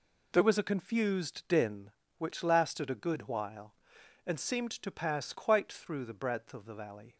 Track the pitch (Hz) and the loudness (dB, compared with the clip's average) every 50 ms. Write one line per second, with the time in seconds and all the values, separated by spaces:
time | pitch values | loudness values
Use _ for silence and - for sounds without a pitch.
0 | _ _ _ _ _ _ - 190 196 220 196 208 202 - 202 190 - - 226 226 | _ _ _ _ _ _ 4 6 8 8 6 4 2 0 -2 -2 -2 -2 0 2
1 | 220 202 196 190 165 - - - - _ 180 160 123 107 104 101 98 104 _ _ | 2 2 2 0 -2 -4 -8 -14 0 _ 4 4 4 4 -2 -8 -12 -16 _ _
2 | _ _ _ _ 165 156 - - - 165 165 165 160 147 - - 151 123 127 107 | _ _ _ _ -6 -6 -4 -4 2 4 4 4 4 2 -2 -6 -4 -4 -4 -4
3 | - 170 160 147 - 113 120 110 104 101 110 107 107 107 _ _ _ _ - - | -2 -4 -4 -4 -4 -4 -4 -4 -4 -4 -8 -14 -16 -16 _ _ _ _ -20 -20
4 | - - - _ _ - 165 135 - - 240 240 240 233 - - - 196 - - | -20 -20 -20 _ _ -4 -4 -4 -2 -4 -2 -2 -2 -4 -6 -8 -8 -10 -6 -4
5 | 175 165 151 147 131 - - - - - 214 208 - - - - - - 160 139 | -2 -2 -2 -2 -4 -6 -12 -6 4 4 4 4 4 -2 -14 -16 -10 -6 -6 -6
6 | 127 113 110 95 139 127 120 113 - - - 117 98 110 107 104 107 104 101 104 | -6 -6 -8 -4 -2 -2 -2 -2 -4 -10 -14 -14 -12 -10 -10 -10 -10 -10 -12 -14
7 | 107 113 _ | -16 -18 _